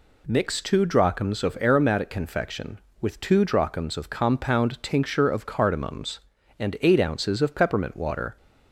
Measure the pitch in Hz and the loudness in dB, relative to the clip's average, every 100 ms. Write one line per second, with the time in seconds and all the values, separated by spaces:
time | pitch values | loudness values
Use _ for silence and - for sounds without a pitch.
0 | _ _ - 123 - - - 190 190 131 | _ _ -2 0 0 -6 0 2 4 4
1 | 90 - 98 101 92 - 117 139 139 104 | 4 2 -2 0 -2 0 2 4 4 2
2 | - - 80 - - - - - _ _ | -2 -6 -6 -6 -6 -10 -10 -14 _ _
3 | 110 - - 190 196 104 80 - 80 85 | -6 -6 0 2 4 2 0 -2 -6 -6
4 | - - 120 127 - 120 117 127 - 143 | -10 -2 0 0 0 0 0 -2 -2 -2
5 | 139 - 143 117 - - 104 80 65 - | 0 0 0 0 -6 0 2 0 -4 -8
6 | - - _ _ _ - 104 - 160 175 | -12 -12 _ _ _ -6 -6 2 4 4
7 | 82 80 - 104 143 - 170 107 76 - | 2 -2 -2 0 -2 0 0 2 -2 -4
8 | 78 64 60 - _ _ _ | -6 -4 -8 -10 _ _ _